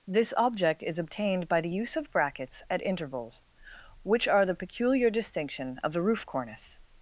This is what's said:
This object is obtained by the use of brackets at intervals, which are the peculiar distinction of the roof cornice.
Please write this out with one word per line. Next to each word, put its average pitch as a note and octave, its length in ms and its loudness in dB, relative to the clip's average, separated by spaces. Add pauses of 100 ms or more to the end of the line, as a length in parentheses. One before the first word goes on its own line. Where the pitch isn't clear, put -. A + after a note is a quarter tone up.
This G#3+ 280 4
object G3+ 460 2
is E3 160 -4
obtained F3+ 500 -2
by E3+ 140 4
the E3+ 80 -4
use G#3 300 -2
of D4+ 140 -6
brackets C#3+ 580 -2
at F3+ 120 0
intervals, C3+ 600 -4 (600)
which G3+ 240 2
are G3 180 6
the F#3 80 0
peculiar A#3+ 560 2
distinction C#3+ 720 -4
of D#3 100 -2
the E3+ 100 -2
roof G#3 220 0
cornice. - 560 -6 (220)